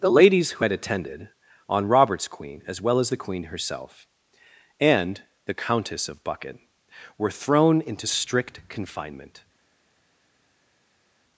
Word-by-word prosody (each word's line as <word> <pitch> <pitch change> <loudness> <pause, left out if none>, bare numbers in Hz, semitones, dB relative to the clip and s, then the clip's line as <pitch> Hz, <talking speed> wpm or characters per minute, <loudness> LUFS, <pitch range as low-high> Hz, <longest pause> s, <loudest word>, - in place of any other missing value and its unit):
The 190 - +5
ladies 185 -6 +7
who - - 0
had 110 - +3
attended 95 - -5 0.4
on 100 +1 -1
Robert's 120 - +4
Queen, 70 +2 -15
as 95 0 -9
well 120 +3 +2
as 125 -1 +1
the 130 - -3
Queen 90 -7 -9
herself, - - -8 0.7
and 105 -11 +3 0.2
the - - -4
Countess 115 -3 -2
of - - -15
Buchan, - - -9 0.6
were 105 -2 -4
thrown 160 +3 +5
into 110 -7 -9
strict 125 +2 -1
confinement. 70 -2 -12
115 Hz, 125 wpm, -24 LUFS, 95-135 Hz, 0.7 s, ladies